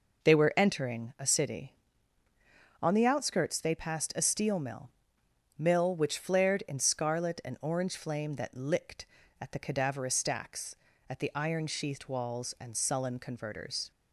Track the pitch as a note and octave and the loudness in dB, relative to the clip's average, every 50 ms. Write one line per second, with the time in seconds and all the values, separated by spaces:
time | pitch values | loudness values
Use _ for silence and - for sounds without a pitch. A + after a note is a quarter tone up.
0 | _ _ _ _ _ D#3 D#3+ D3+ D3+ D3+ - - G3+ G3+ - - C3+ B2 A#2+ A2+ | _ _ _ _ _ 6 8 8 8 4 6 4 4 4 4 0 -4 -4 -4 -6
1 | A#2 A#2 - - C3+ - - - D3 A#2 A2+ E2+ C3+ C3+ _ _ _ _ _ _ | -8 -10 -12 -4 0 2 2 2 2 0 -2 -10 -10 -14 _ _ _ _ _ _
2 | _ _ _ _ _ _ _ _ _ _ _ - - _ _ _ - E3 G3 A3 | _ _ _ _ _ _ _ _ _ _ _ -20 -20 _ _ _ 2 4 4 6
3 | A#3 A#3+ C#4 D4 - - - F#3+ D3+ - - - - E3 E3 - - E3 D#3+ D3+ | 6 4 4 2 0 0 0 0 0 0 -2 -2 -2 -2 -2 -2 -4 -6 -4 -4
4 | - - - - - - - - G#3+ G#3+ G3+ F3 C#3+ A#2+ A2 A#2 - - _ _ | -4 -4 -2 0 0 0 0 0 0 0 0 0 -4 -6 -8 -10 -14 -18 _ _
5 | _ _ _ _ _ _ _ _ _ _ _ - D3+ E3+ F3 F3 F3 F#3 F#3 D#3+ | _ _ _ _ _ _ _ _ _ _ _ 0 4 4 6 6 4 2 2 2
6 | D3+ D3 - - - - F#3+ F#3 F#3+ F#3+ G3 G3 - - C#3 C3+ - - - - | 0 0 0 -6 -2 2 4 4 4 4 2 0 -2 -6 -4 0 0 0 2 2
7 | D#3+ D3+ D#3+ E3+ F3 E3+ E3 - - B2+ B2+ - - D3+ E3 F3 F#3 F#3+ - - | 0 0 0 0 0 -2 -4 -4 -8 -8 -8 -4 -4 -2 0 0 0 -2 -4 -6
8 | - D#3 D3+ D3 D3+ D3+ D3 A#2+ A#2+ - - B2 C3 C#3+ F3 - - - - - | -6 -4 -4 -2 -4 -4 -4 -6 -6 -8 -8 -8 -2 0 0 0 -2 -8 -18 -18
9 | - _ _ - - _ _ _ - - - - - - - C3+ C3 C3+ C3+ C#3 | -20 _ _ -20 -20 _ _ _ -14 -8 -8 -8 -6 -4 -2 0 0 0 0 -2
10 | B2+ B2+ - - - D3+ C3 G#2+ - - - - - - - _ _ _ _ _ | -4 -2 -2 0 0 0 -2 -2 -6 -10 -10 -10 -10 -10 -14 _ _ _ _ _
11 | _ - C3 - - - - D3 D3+ D#3+ E3 E3 D#3 D3+ - - - D3 C#3 - | _ -10 -6 -4 -4 -2 -2 -2 0 0 0 0 -2 -4 -4 -4 -4 -4 -4 -6
12 | - - C3 B2+ A#2+ A#2+ A#2+ B2 B2 - - _ - A#2+ A2 - - - C#3+ C3 | -6 -6 -4 -4 -2 -2 -4 -6 -6 -8 -8 _ -12 -8 -4 -2 0 0 0 0
13 | C3 B2+ B2 B2 - - B2 A#2 - G#2+ G#2+ F2+ - - - - - - _ _ | 0 -2 -4 -6 -6 -8 -8 -6 -8 -8 -8 -8 -10 -8 -6 -6 -6 -8 _ _
14 | _ _ | _ _